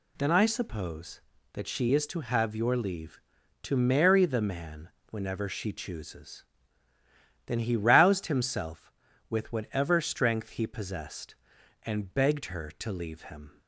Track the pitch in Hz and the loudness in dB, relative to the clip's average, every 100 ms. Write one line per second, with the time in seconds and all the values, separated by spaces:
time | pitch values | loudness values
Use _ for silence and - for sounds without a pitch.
0 | _ - 143 175 220 - - 110 90 80 | _ -4 2 4 4 0 -4 -4 -4 -6
1 | 85 - _ _ _ - - - 120 143 | -12 -18 _ _ _ -8 -6 -2 2 2
2 | 147 170 117 120 110 107 117 123 104 85 | 0 -8 -2 0 0 0 0 0 -2 -4
3 | 80 - _ _ _ _ - 131 123 131 | -8 -14 _ _ _ _ -2 2 4 4
4 | 180 196 175 127 104 87 80 78 82 _ | 6 6 4 2 0 -2 -8 -10 -14 _
5 | _ 107 98 92 101 - 110 - - 82 | _ -6 -4 -2 -4 -2 -6 -6 -8 -8
6 | 76 - - - _ _ _ _ _ _ | -10 -16 -18 -20 _ _ _ _ _ _
7 | _ _ _ _ - 117 117 117 104 135 | _ _ _ _ -4 -2 0 2 8 8
8 | 185 190 - 135 123 107 82 82 _ _ | 8 4 0 -2 0 -4 -6 -8 _ _
9 | _ _ _ 110 - 113 - 135 143 170 | _ _ _ -4 -2 -6 -4 -4 2 0
10 | - - 123 110 - - 110 - 92 90 | 0 0 2 2 -4 -4 -4 -4 -6 -6
11 | 76 - - - _ _ - _ - 107 | -6 -12 -16 -20 _ _ -20 _ -4 -4
12 | 98 - 135 151 - 90 76 - 113 92 | -2 2 2 2 -4 -8 -8 -8 -6 -4
13 | 82 78 - 76 73 - | -6 -8 -12 -14 -16 -20